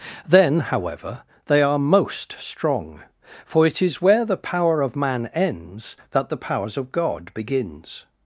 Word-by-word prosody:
Then, 170 -2 +6
however, - - -5 0.2
they 145 0 +4
are 145 0 +2
most 160 +7 +1
strong. 80 -1 -4 0.4
For 160 0 +4
it 160 - 0
is 180 -5 0
where 210 +6 +5
the 195 -4 -1
power 170 -3 0
of 135 0 -2
man 130 -4 -2
ends 105 - -5 0.2
that - - 0
the - - -4
powers 105 +2 -5
of 130 -1 -5
God 85 - -3
begins. 110 - -6
145 Hz, 155 wpm, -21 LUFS, 110-170 Hz, 0.4 s, Then